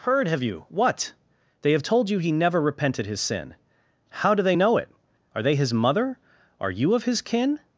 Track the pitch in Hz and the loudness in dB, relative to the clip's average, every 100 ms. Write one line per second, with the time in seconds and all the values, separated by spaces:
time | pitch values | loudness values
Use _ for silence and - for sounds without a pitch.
0 | - 277 196 160 123 82 - 165 247 - | 0 0 0 0 -2 -4 -8 -2 0 0
1 | - - _ _ _ _ 147 151 - 233 | -8 -12 _ _ _ _ 0 0 2 0
2 | 202 202 165 156 175 175 147 - 143 131 | 2 -2 0 2 2 2 0 0 -2 -2
3 | 104 101 - 101 67 - _ _ _ _ | -6 -6 -4 -6 -8 -18 _ _ _ _
4 | _ - 190 208 190 175 202 214 - _ | _ -2 0 2 2 2 2 2 -2 _
5 | _ _ _ 110 117 143 135 113 117 165 | _ _ _ -2 0 0 0 2 2 0
6 | 262 254 _ _ _ _ 98 92 143 233 | -2 -6 _ _ _ _ -6 -2 0 0
7 | 240 233 - 233 262 294 _ | 0 -4 -2 -2 0 -2 _